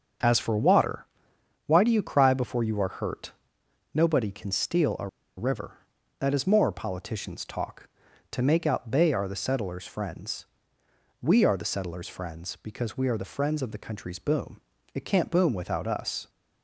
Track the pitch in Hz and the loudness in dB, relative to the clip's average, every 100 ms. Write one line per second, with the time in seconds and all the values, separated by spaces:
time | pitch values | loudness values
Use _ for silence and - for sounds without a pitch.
0 | _ _ 123 120 - 107 147 196 - - | _ _ 4 4 2 2 6 4 4 -4
1 | - _ _ _ _ _ - 160 226 226 | -12 _ _ _ _ _ 2 4 6 2
2 | - 143 135 131 123 123 113 104 101 - | 2 6 6 4 0 0 0 2 0 0
3 | 95 - - _ _ _ _ _ _ 143 | -4 -4 -12 _ _ _ _ _ _ 2
4 | 165 151 107 95 101 - - 175 139 - | 4 4 0 -6 -6 -4 -2 2 2 0
5 | 101 _ _ - 120 117 - - _ _ | -6 _ _ -4 -2 -2 -6 -14 _ _
6 | _ _ 139 139 185 208 127 - 107 92 | _ _ -2 0 2 4 2 0 -6 -6
7 | - 110 - 85 - - 90 - - _ | -6 -6 -6 -10 -8 -6 -6 -10 -20 _
8 | _ _ _ - 131 165 160 127 113 131 | _ _ _ -2 2 2 2 -2 0 2
9 | 170 107 98 95 - 135 98 90 - - | 2 2 -2 -4 -4 -2 -4 -6 -10 -6
10 | 95 78 90 - - _ _ _ _ _ | -6 -6 -10 -12 -14 _ _ _ _ _
11 | _ _ 127 226 160 95 101 101 90 87 | _ _ 2 4 4 2 -2 -4 -4 -6
12 | 85 - 87 85 87 - 110 - 113 - | -10 -8 -8 -8 -12 -12 -14 -6 -4 0
13 | 131 113 113 - 143 156 123 110 - 104 | 0 0 -4 -2 -2 -2 -4 -6 -8 -8
14 | 90 90 - 151 85 - _ _ _ - | -8 -6 -2 -2 -2 -14 _ _ _ -8
15 | - 190 - 175 175 95 87 85 95 113 | 0 0 2 2 2 0 -2 -2 -2 -4
16 | - - - _ _ _ | -4 -8 -12 _ _ _